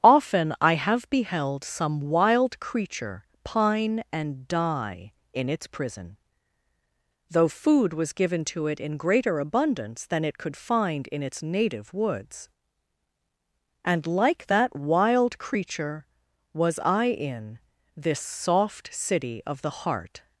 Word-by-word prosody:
Often 205 - +8
I 160 +1 +7
have 215 +10 +1
beheld 165 - -1
some 150 -2 -2
wild 205 - +4
creature 115 - -5 0.2
pine 220 +1 +1
and 145 -5 -6
die 130 - -3 0.2
in 130 0 -3
its 155 +3 -4
prison, 100 - -8 1.1
though 165 0 +5
food 240 - +3
was 160 -2 -2
given 180 -4 0
to 160 0 -3
it 150 -1 -2
in 150 +2 -6
greater 190 - +2
abundance 150 - -1
than 160 -2 0
it 150 - -4
could 155 -3 -7
find 195 - 0
in 145 - -5
its 135 +3 -7
native 175 - -2
woods, 200 - -4 1.4
and 170 -2 +1
like 235 - +2
that 210 +5 +4
wild 200 +12 +3
creature 155 - -5 0.4
was 170 +1 0
I 210 +6 +3
in 120 - -4 0.4
this 155 -2 -1
soft 195 +4 0
City 130 - -2
of 145 -2 -6
the - - -6
Heart. - - -5
165 Hz, 130 wpm, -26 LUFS, 145-210 Hz, 1.4 s, Often